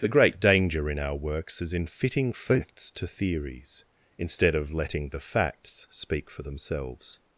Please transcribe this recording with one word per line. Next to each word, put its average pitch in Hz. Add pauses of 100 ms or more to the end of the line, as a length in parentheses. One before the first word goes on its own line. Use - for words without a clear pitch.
The 110
great 117
danger 92
in 73
our 71
works 76
is 85
in 85
fitting 127
facts -
to -
theories 73 (340)
instead 85
of 76
letting 76
the 69
facts -
speak -
for -
themselves. 71 (180)